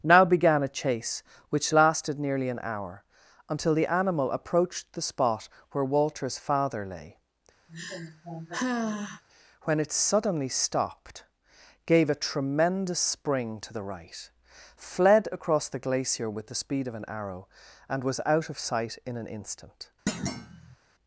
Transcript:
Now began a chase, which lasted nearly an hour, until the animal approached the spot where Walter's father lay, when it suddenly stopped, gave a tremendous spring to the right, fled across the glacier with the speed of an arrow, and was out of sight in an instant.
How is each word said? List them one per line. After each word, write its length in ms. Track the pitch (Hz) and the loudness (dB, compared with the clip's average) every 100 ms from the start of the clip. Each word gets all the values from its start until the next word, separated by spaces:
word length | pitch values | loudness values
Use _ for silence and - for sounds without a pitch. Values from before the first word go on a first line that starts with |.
Now 220 | 156 180 | 10 8
began 380 | 185 175 170 151 | 8 6 6 4
a 60 | 139 | 0
chase, 520 | - 139 117 - - _ - _ | -2 -2 -2 -4 -10 _ -20 _
which 240 | 151 - | -2 4
lasted 460 | 156 160 156 - 143 | 6 6 4 -4 -4
nearly 300 | 143 135 127 | -2 -2 -2
an 100 | 123 | -4
hour, 400 | 113 104 95 98 _ _ _ _ - | -6 -6 -8 -12 _ _ _ _ -8
until 260 | 151 170 | -2 2
the 100 | 156 | 2
animal 460 | 160 175 190 165 131 | 2 2 2 0 0
approached 640 | - - 175 180 - - | -2 0 2 2 -4 -12
the 80 | - | -8
spot 460 | - - 123 110 - - _ | -8 0 2 2 -6 -20 _
where 120 | 143 | -4
Walter's 540 | 135 143 151 - 131 - | 0 2 0 -2 -6 -6
father 480 | - 143 139 113 98 | -2 0 0 -4 -8
lay, 320 | 87 78 - _ _ _ _ _ 165 - 175 160 - 170 165 165 170 254 240 220 208 202 202 _ _ _ _ | -10 -14 -20 _ _ _ _ _ -16 -12 -12 -12 -16 -14 -12 -10 -4 -2 0 -2 -4 -8 -12 _ _ _ _
when 160 | - 156 | -2 0
it 120 | 147 | 0
suddenly 560 | - - 208 214 165 131 | -2 2 2 2 -2 -2
stopped, 800 | - - 151 98 - - - _ _ _ _ - _ - | -4 -2 -2 -2 -6 -20 -20 _ _ _ _ -20 _ 4
gave 240 | 165 147 | 4 6
a 60 | 143 | 0
tremendous 840 | - 147 135 143 170 190 185 175 | -2 -2 -2 2 2 2 -2 -2
spring 600 | - - 151 135 113 110 | -4 -4 -2 0 -2 -8
to 140 | - | -10
the 100 | 110 | -8
right, 460 | 98 90 82 - - _ _ - - _ | -8 -10 -12 -18 -20 _ _ -20 -20 _
fled 500 | - - 185 214 208 | -10 2 6 6 4
across 340 | 180 - 151 - | -6 0 0 0
the 120 | 123 | -6
glacier 500 | 135 131 131 - 113 | -2 -2 -2 -4 -4
with 180 | 107 - | -6 -8
the 80 | 120 | -10
speed 320 | - 139 127 | -4 -4 -4
of 80 | 113 | -8
an 100 | - | -10
arrow, 400 | 107 101 92 98 - - - - | -8 -8 -10 -14 -20 -20 -20 -8
and 140 | 135 | -4
was 180 | 127 127 | -2 -2
out 240 | - 156 160 | 0 0 0
of 100 | 143 | -10
sight 400 | - 117 117 - - | -4 -2 -2 -8 -10
in 120 | 120 | -8
an 100 | 110 | -8
instant. 640 | 107 98 - - _ - _ - - - - - - - - _ _ | -10 -10 -14 -16 _ -20 _ -6 -4 -8 -10 -16 -20 -20 -20 _ _